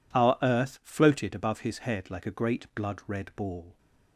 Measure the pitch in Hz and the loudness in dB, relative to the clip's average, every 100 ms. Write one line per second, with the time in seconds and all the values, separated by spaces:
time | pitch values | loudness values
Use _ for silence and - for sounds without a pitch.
0 | _ 131 120 - 131 120 131 - - - | _ 4 4 4 2 2 0 -6 -12 6
1 | 151 139 101 101 110 110 117 - - 113 | 6 6 -4 -4 -4 -4 -6 -6 -6 -6
2 | - 92 110 - 117 123 - - 104 98 | -6 -8 -8 -4 -2 -2 -6 -6 -6 -6
3 | - 98 95 - 98 87 87 - _ _ | -8 -8 -8 -8 -8 -8 -14 -20 _ _
4 | _ | _